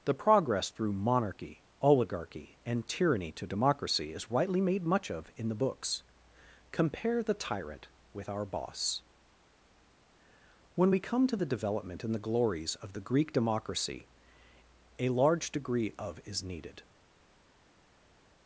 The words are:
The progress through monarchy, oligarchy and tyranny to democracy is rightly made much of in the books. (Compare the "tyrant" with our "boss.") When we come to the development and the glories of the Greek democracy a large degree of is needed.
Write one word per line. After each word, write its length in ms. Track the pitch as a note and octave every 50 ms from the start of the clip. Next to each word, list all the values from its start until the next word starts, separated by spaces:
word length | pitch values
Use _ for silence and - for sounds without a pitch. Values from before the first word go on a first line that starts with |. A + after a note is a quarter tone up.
| _
The 80 | - C3+
progress 560 | - - G#3+ G#3+ G#3 E3 B2 G#2 F#2 F2 -
through 220 | - - A2+ G#2+ G2+
monarchy, 680 | G2 G2 A#2+ B2 B2+ A2+ G2 F2 - - D#2 D2+ - _ _ _ _
oligarchy 760 | - C#3+ D3 B2+ A#2 - G#2 F2 D#2+ - - D#2+ C#2+ - - - -
and 220 | A#2 A#2+ A#2+ A2+
tyranny 440 | - - - F#3 E3+ C3+ G2+ F2 D#2+ D#2
to 120 | - G#2
democracy 680 | F2+ G2 G2+ B2 C#3 C#3+ - - E2+ - - D#2 D2+ D#2
is 180 | D#2+ - -
rightly 280 | A2+ B2+ F3 G3+ F#3 F#3
made 240 | G3 F3+ F#3 G3+ E3+
much 280 | D#3+ F3+ G3 - -
of 200 | F2+ D#2+ D#2+ - -
in 120 | - A2+
the 140 | A2+ A2 G#2+
books. 400 | C3 B2 - - - - - - - _ _ _ _ - - - - - - - - _
(Compare 500 | - - E3 D#3 - - - A#3 A#3 A#3+
the 140 | A3 - G3+
"tyrant" 540 | - - - A2 G2 E2 D2+ D2+ - - - - - - -
with 160 | - G2+ F#2
our 160 | - G2+ G#2 G#2
"boss.") 600 | F#2+ G2 E2 C2 - - - - - - - - _ _ _ _ _ _ _ _ _ _ _ _ _ _ _ _ _ _ _ _ _ _ _ _ - - - - - - _ _ _ _
When 180 | F3 F3+ G3
we 120 | F#3+ F#3+
come 260 | - - A3+ B3+ C4
to 100 | B3+ C4
the 120 | F#3+ F3
development 560 | C#3 C3 G#2 G#2+ G2+ G#2 G#2 E2 F2 F2+ - -
and 100 | A2 A2+
the 140 | A2 G#2+
glories 480 | A2 A2+ A#2+ B2 A2 F#2 D#2 D#2+ E2 -
of 180 | - - G2 G2
the 80 | A2
Greek 320 | F#2+ - A#2+ C#3 D#3 D3+ -
democracy 760 | C#3 A2+ A#2 A2 A2 - - F#2 - - - C#2 - - _ - _ _ - - - - - - - - _ - _ _ _ - -
a 100 | B2+ B2+
large 420 | B2 B2 C3 D3+ E3+ E3 - -
degree 440 | - D3 C3 - B2 A#2+ A2+ G2 -
of 240 | - G#2+ G2+ E2 - -
is 180 | G#2 G2+ F#2+ F#2
needed. 400 | F#2 F2+ D#2+ - D2 - - - _ _ _ _ _ _ _ _ _ _ _ _ _ _ _ _ _ _ _ _ _ _ _ _ _ - _ _ _ _ _ _